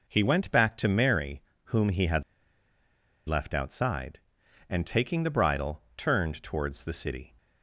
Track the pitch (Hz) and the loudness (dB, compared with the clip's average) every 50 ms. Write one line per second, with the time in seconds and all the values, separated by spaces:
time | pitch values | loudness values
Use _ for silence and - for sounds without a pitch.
0 | _ _ - 104 101 110 151 185 190 - - 113 113 110 - - - 104 95 107 | _ _ 2 2 4 4 4 2 0 2 2 2 2 2 0 0 0 2 4 4
1 | 123 135 113 80 71 69 71 - _ _ _ _ _ - - 113 107 104 90 95 | 4 4 2 2 0 -4 -8 -12 _ _ _ _ _ -2 0 2 2 2 2 2
2 | 92 82 82 78 71 _ _ _ _ _ _ _ _ _ _ _ _ _ _ _ | 2 2 2 0 -2 _ _ _ _ _ _ _ _ _ _ _ _ _ _ _
3 | _ _ _ _ _ 78 78 76 - - - 71 67 65 - - - 127 95 67 | _ _ _ _ _ -2 -2 -2 -2 -2 -4 -4 -4 -4 -4 -4 -2 -2 -2 -6
4 | 65 67 - - _ _ _ _ _ _ _ - - - 92 87 82 - - 113 | -8 -10 -14 -18 _ _ _ _ _ _ _ -20 -10 -4 -2 -2 -2 0 0 0
5 | 127 - 175 165 160 160 147 117 90 78 71 69 71 73 76 - _ _ _ - | 0 0 -2 -2 -2 0 0 2 2 2 2 0 -2 -4 -6 -8 _ _ _ -6
6 | - 160 139 104 85 80 73 - - - - 78 73 73 67 - - 80 82 - | -2 0 0 2 0 -2 -4 -6 -8 -6 -4 -2 -2 -2 -4 -6 -8 -4 -4 -4
7 | - 73 65 64 65 - _ _ _ _ _ _ | -4 -4 -6 -6 -12 -16 _ _ _ _ _ _